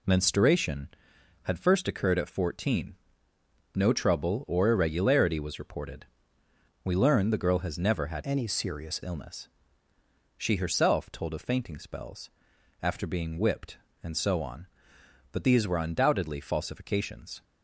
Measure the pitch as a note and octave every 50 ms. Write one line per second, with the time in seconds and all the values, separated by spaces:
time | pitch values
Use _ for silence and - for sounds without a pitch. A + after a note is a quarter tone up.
0 | _ - F#2 F#2 - - - G2+ G#2 C#3 F3 E3+ - - D2 C#2 C#2+ - - _
1 | _ _ _ _ _ _ _ _ _ - F2+ - - F3+ F#3+ F#3+ - G2+ - -
2 | - F#2+ F2+ F2 D#2 - - - F2+ F2 - - - D3 B2+ F#2 C#2+ - - _
3 | _ _ _ _ _ _ _ _ _ _ _ _ _ _ _ F#2+ G2 G#2+ B2+ -
4 | - G#2 F2 D2+ D#2 E2+ G2 C3 C#3+ - E2+ F2+ F#2+ A2 A#2 G2 E2+ D#2+ D#2 E2+
5 | F#2+ A#2+ C#3+ C#3+ G#2 E2+ D#2+ D#2 D2 D2+ D2+ - - _ - D#2 D2 C#2 C#2 C#2
6 | - _ _ _ _ _ _ _ _ _ _ _ _ _ _ _ _ F#2+ F2 F2+
7 | G#3+ D3 - A2 F#2+ A2 A2 F2+ F2 F2+ F#2 F2 E2+ E2+ D2+ E2 F2 G#2 A2 F2
8 | D2+ D#2+ E2+ D2+ - C#3 C#3 C#3 A#2+ G#2+ - - - F#2+ D2+ D2 D#2 D#2+ - -
9 | - F2+ F2 D2 - - - - - _ _ _ _ _ _ _ _ _ _ _
10 | _ _ _ _ _ _ _ _ - - G#2+ F2 F#2 E2+ - - D#3 F#3 G#2+ D#2+
11 | - - - - F2 D#2+ D#2 D#2 - - B2 B2+ A#2+ - D2+ - - - - -
12 | - A#2+ - - - - _ _ _ _ _ _ _ _ _ _ - F2 - -
13 | - E2 F2 F2 E2 E2 D#2+ E2 G#2 G#2+ D#2 B1+ - - - - _ _ _ _
14 | - E2+ D#2+ - - G#2 F#2 E2 D2+ B1+ A#1+ C#2+ F#2 _ _ _ _ _ - -
15 | - - - - _ _ - F2+ E2+ C3 B2 B2 G#2 F#2 F2+ E2 D#2+ E2 E2 -
16 | C3 D3 C#3 G#2 E2 - D2 C#2+ - - E2+ D#2 - - - - - - G2+ G2+
17 | - - - A1+ - - - - _ _ _ _